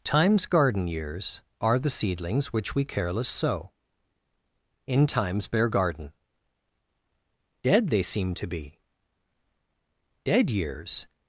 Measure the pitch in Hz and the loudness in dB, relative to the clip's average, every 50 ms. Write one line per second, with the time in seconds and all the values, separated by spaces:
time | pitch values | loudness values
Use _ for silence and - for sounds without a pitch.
0 | _ - - 151 160 196 214 196 - - - 165 143 131 104 98 90 85 82 80 | _ 2 2 4 4 6 4 2 2 2 4 4 4 4 2 0 -2 -2 -2 -4
1 | 78 73 78 92 - - - - _ _ _ _ 110 113 117 131 135 147 131 - | -4 -6 -6 -6 -6 -8 -8 -10 _ _ _ _ 0 2 2 2 2 0 0 2
2 | - 98 90 85 85 85 104 139 139 - - 113 104 - - 139 139 - - 101 | 0 0 -2 -2 -4 -2 -2 -2 -2 0 -4 -4 -4 -2 -2 -2 -4 -2 -2 -4
3 | 90 87 87 107 123 - - - - 139 104 80 78 - _ _ _ _ _ _ | -2 -2 -2 -2 -2 -2 -2 -2 -2 -2 -2 -2 -6 -12 _ _ _ _ _ _
4 | _ _ _ _ _ _ _ _ _ _ _ _ _ _ _ _ _ - 127 135 | _ _ _ _ _ _ _ _ _ _ _ _ _ _ _ _ _ 0 4 4
5 | 147 143 - 127 101 90 92 101 - - - 110 113 117 104 101 92 87 82 78 | 4 4 2 0 -2 0 -2 -4 -4 -2 0 0 0 2 2 0 0 0 -2 -6
6 | 76 71 _ _ _ _ _ _ _ _ _ _ _ _ _ _ _ _ _ _ | -12 -14 _ _ _ _ _ _ _ _ _ _ _ _ _ _ _ _ _ _
7 | _ _ _ _ _ _ _ _ _ _ _ _ - 123 160 233 226 165 120 98 | _ _ _ _ _ _ _ _ _ _ _ _ 0 2 2 2 2 2 0 0
8 | 90 - - 107 92 92 90 - - 87 90 80 76 71 _ _ _ _ _ _ | 2 2 0 0 0 -2 -2 -4 -6 -6 -6 -8 -8 -12 _ _ _ _ _ _
9 | _ _ _ _ _ _ _ _ _ _ _ _ _ _ _ _ _ _ _ _ | _ _ _ _ _ _ _ _ _ _ _ _ _ _ _ _ _ _ _ _
10 | _ _ _ _ _ 131 160 226 247 147 110 98 82 73 67 71 - - - - | _ _ _ _ _ 0 2 2 2 2 0 -2 -2 -4 -6 -10 -8 -6 -6 -6
11 | - _ _ _ _ | -6 _ _ _ _